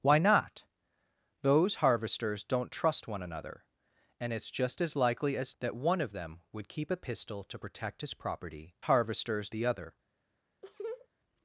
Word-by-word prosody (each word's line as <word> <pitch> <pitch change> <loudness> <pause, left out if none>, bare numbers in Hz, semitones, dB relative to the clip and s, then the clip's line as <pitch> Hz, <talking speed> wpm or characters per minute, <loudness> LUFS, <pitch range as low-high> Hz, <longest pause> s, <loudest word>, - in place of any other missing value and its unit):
'Why 145 +2 +9
not? 200 +6 +5 0.8
Those 155 +8 +6
harvesters 110 -5 +2
don't 125 -1 -1
trust 160 -1 +1
one 105 -4 -5
another, 85 -3 -9 0.5
and 120 -1 -3
it's 110 - -4
just 125 +4 -1
as 165 -4 0
likely 135 +2 +2
as 130 - -4
that 120 -2 -3
one 170 +8 +2
of 115 -10 -2
them 85 -3 -9
would 105 -2 -9
keep 150 +3 -6
a 185 - +2
pistol 110 - -6
to - - -10
protect - - -7
his - - -4
property 80 +1 -8
harvesters 110 -2 +2
the 115 +2 -2
other.' 125 - -2
120 Hz, 150 wpm, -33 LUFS, 105-145 Hz, 0.8 s, Why